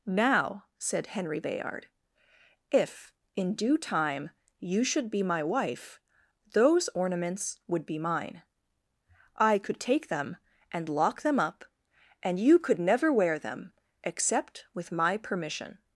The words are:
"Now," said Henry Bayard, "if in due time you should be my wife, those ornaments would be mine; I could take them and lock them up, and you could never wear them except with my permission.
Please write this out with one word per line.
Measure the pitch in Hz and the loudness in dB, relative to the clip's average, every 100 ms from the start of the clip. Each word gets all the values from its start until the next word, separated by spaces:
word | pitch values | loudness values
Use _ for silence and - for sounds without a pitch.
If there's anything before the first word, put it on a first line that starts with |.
"Now," | - 190 247 226 139 196 _ _ | -2 2 4 2 0 -8 _ _
said | - 175 - | -4 -4 -4
Henry | 214 170 151 | -6 -4 -4
Bayard, | 139 - - - - _ _ _ _ _ _ _ _ | -4 -6 -6 -10 -16 _ _ _ _ _ _ _ _
"if | 269 160 - - _ _ | 2 2 -6 -20 _ _
in | - 180 | -4 -4
due | 214 220 311 | -2 0 0
time | - 170 151 139 - _ _ _ | 0 0 0 -4 -10 _ _ _
you | 185 196 | -4 0
should | 254 320 226 | 0 -2 -2
be | 208 | -2
my | 190 165 | 0 0
wife, | 151 247 175 - - - _ _ _ _ _ | 0 -2 -2 -6 -14 -20 _ _ _ _ _
those | 208 254 349 - | 6 6 6 0
ornaments | 180 185 175 175 196 - - - | -2 -2 0 -2 -4 -8 -10 -2
would | 170 | -2
be | 143 156 | -2 -4
mine; | 165 160 - 170 _ _ _ _ _ _ _ - _ | -2 -2 -4 -14 _ _ _ _ _ _ _ -20 _
I | - 220 202 | 0 2 2
could | - - | 0 -6
take | - 302 - | 0 0 0
them | 156 127 175 _ _ _ | -4 -4 -8 _ _ _
and | 170 160 | -6 -4
lock | 151 175 - | 0 0 2
them | 302 269 | 0 2
up, | 160 - - _ _ _ _ _ | 0 -4 -20 _ _ _ _ _
and | 190 180 | -4 2
you | 240 339 | 6 6
could | 302 185 | 6 0
never | 175 247 320 | 4 4 4
wear | 247 175 151 | 4 2 0
them | 110 123 185 _ _ _ | -6 -10 -12 _ _ _
except | - - - 240 349 - - | -8 -4 0 0 -4 -18 -10
with | 180 170 | -10 -6
my | 170 165 214 | 0 0 0
permission. | - 190 151 - - - _ | -4 -4 -4 -8 -12 -16 _